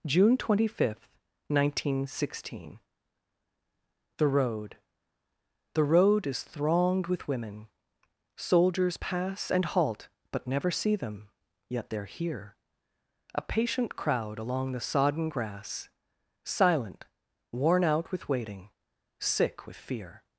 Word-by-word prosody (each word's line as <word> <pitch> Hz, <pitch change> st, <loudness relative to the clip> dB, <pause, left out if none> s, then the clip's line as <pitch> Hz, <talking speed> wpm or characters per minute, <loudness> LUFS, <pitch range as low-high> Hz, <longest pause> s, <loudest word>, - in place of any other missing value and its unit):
June 185 Hz, -, +6 dB
twenty 220 Hz, -3 st, +1 dB
fifth, 110 Hz, -3 st, -2 dB, 0.3 s
nineteen 145 Hz, -1 st, +1 dB
sixteen. 135 Hz, -, -6 dB, 1.4 s
THE 150 Hz, -, +4 dB
ROAD 125 Hz, -7 st, 0 dB, 1.0 s
The 155 Hz, -, +4 dB
road 190 Hz, +7 st, +6 dB
is 135 Hz, -3 st, -3 dB
thronged 175 Hz, +4 st, +1 dB
with 180 Hz, 0 st, -2 dB
women; 110 Hz, -6 st, -5 dB, 0.7 s
soldiers 180 Hz, 0 st, +3 dB
pass 185 Hz, +3 st, -3 dB
And 185 Hz, -1 st, +2 dB
halt, 150 Hz, -, 0 dB, 0.2 s
but -, -, -5 dB
never 140 Hz, +7 st, 0 dB
see 210 Hz, +4 st, +1 dB
them; 105 Hz, -, -8 dB, 0.4 s
yet 120 Hz, -2 st, -5 dB
they're 105 Hz, -2 st, -4 dB
here 115 Hz, -, -6 dB, 0.8 s
A -, -, -1 dB
patient 235 Hz, +1 st, -1 dB
crowd 115 Hz, -8 st, -2 dB
along 130 Hz, +4 st, -3 dB
the 125 Hz, -, -4 dB
sodden 145 Hz, +5 st, +1 dB
grass, 110 Hz, -7 st, -6 dB, 0.5 s
Silent, 155 Hz, -, +2 dB, 0.5 s
worn 165 Hz, +9 st, +3 dB
out 160 Hz, +2 st, +1 dB
with 180 Hz, -5 st, -6 dB
waiting, 105 Hz, -7 st, -3 dB, 0.5 s
sick -, -, 0 dB
with -, -, -13 dB
fear. -, -, -9 dB
145 Hz, 115 wpm, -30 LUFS, 120-180 Hz, 1.4 s, June